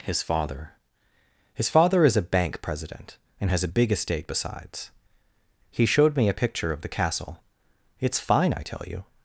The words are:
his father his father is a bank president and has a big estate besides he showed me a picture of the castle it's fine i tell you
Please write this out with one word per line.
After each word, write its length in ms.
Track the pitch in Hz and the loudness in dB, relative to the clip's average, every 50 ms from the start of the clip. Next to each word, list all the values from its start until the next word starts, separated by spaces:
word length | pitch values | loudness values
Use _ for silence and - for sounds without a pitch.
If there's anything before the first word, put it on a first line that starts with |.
| - | -4
his 180 | - 87 - | -4 -4 -4
father 520 | - - 80 80 78 73 69 67 76 - _ _ _ _ _ _ _ _ _ _ _ _ _ _ _ _ _ | -2 0 0 0 0 -2 -6 -10 -10 -14 _ _ _ _ _ _ _ _ _ _ _ _ _ _ _ _ _
his 160 | - - - | -4 -4 2
father 360 | - 160 170 180 190 180 165 | 4 4 4 6 4 6 4
is 120 | 127 - | 6 4
a 60 | 107 87 | 2 0
bank 380 | - - 92 90 80 - - - | 2 0 0 0 0 -4 -8 -6
president 560 | - 80 76 80 80 - - - - - _ _ _ _ _ | -6 -6 -6 -6 -12 -12 -14 -16 -18 -20 _ _ _ _ _
and 120 | 101 92 | 0 0
has 160 | 92 85 92 | 2 2 0
a 20 | |
big 260 | 82 85 120 120 107 | 0 2 2 2 2
estate 360 | 104 - - - 87 78 76 | 2 -2 0 -4 -4 -4 -4
besides 640 | - - - - - - - - - - - - - _ _ _ _ _ _ _ _ _ _ _ _ _ _ _ _ | -6 -6 -6 -6 -6 -8 -10 -14 -14 -14 -14 -16 -16 _ _ _ _ _ _ _ _ _ _ _ _ _ _ _ _
he 160 | _ - 120 | _ 0 2
showed 280 | 110 - - 147 156 147 | 4 6 4 4 4 4
me 140 | 139 113 101 | 4 2 2
a 40 | |
picture 400 | 95 - 123 113 - - - 82 78 | 2 0 -2 -2 -2 -4 -4 -4 -4
of 80 | 73 | -4
the 80 | 78 85 | -6 -8
castle 500 | - - 95 82 - - - - 87 - _ _ _ _ _ _ _ _ _ _ _ _ | -2 -2 -2 -2 -2 -6 -8 -10 -14 -16 _ _ _ _ _ _ _ _ _ _ _ _
it's 180 | 127 127 - - | -4 -2 -2 -4
fine 320 | - - 107 131 175 180 | 2 2 4 4 4 2
i 100 | 117 78 | 0 -2
tell 200 | 78 - - - - | -6 -10 -10 -10 -8
you 200 | 85 85 92 92 _ _ _ | -8 -10 -10 -10 _ _ _